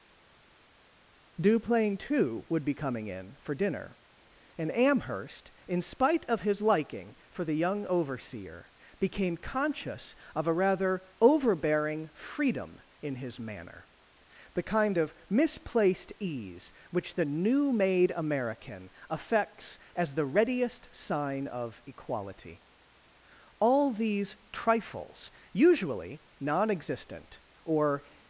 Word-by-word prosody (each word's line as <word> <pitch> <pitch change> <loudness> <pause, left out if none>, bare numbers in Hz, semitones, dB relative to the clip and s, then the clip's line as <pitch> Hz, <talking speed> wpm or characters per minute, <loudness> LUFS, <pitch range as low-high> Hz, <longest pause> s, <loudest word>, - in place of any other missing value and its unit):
Duplain, 215 +1 +4
too, 210 - 0
would 160 -4 0
be 145 - +1
coming 130 -7 -4
in 95 +6 -10
for 150 - -6
dinner; 200 +7 -3 0.6
and 160 -1 -2
Amherst, 260 +3 +1 0.2
in 180 -1 -1
spite 265 - +2
of 230 -4 +1
his 205 +1 0
liking 210 -9 +1
for 180 - -5
the 160 -3 -1
young 185 +6 0
overseer, 135 - -4 0.3
became 190 -2 0
conscious 275 - -4 0.2
of 160 +1 -2
a 165 - +4
rather 190 +1 +2 0.2
overbearing 160 - +4
freedom 265 - -3 0.2
in 145 -3 -5
his 125 -2 -9
manner, 110 -3 -11 0.7
the 180 - -1
kind 210 -1 +2
of 160 0 0
misplaced 230 - +2
ease 120 - -7 0.2
which 180 0 -2
the 175 - +2
new 225 - +2
made 190 -4 +4
American 120 - -4 0.2
affects - - -2 0.2
as 175 -5 -1
the 155 0 0
readiest 240 - +1
sign 140 -2 -3
of 120 -2 -8
equality. 100 -7 -9 1.0
All 270 +5 +6
these 210 -2 -1 0.2
trifles, 225 -1 -2 0.2
usually 320 - +4 0.2
non 150 +10 +2
existent 185 -8 -5 0.2
or 150 -3 +1
180 Hz, 110 wpm, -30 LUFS, 145-220 Hz, 1.0 s, All